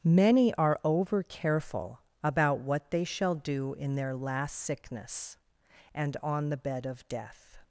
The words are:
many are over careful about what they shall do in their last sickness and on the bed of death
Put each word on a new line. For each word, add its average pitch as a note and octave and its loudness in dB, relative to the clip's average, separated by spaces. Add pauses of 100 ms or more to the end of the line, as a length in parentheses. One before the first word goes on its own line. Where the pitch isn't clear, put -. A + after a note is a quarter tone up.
many G#3+ 8
are D3+ 2
over F3+ 2
careful D3+ -4 (240)
about D3 2
what C#3 -4
they F3 0
shall F3+ -2
do C#3 -4
in C#3 -4
their C3+ -2
last C3+ -4
sickness - -10 (560)
and C#3+ -4
on D3 -2
the D3 -2
bed C3 -6
of B2+ -10
death - -12 (120)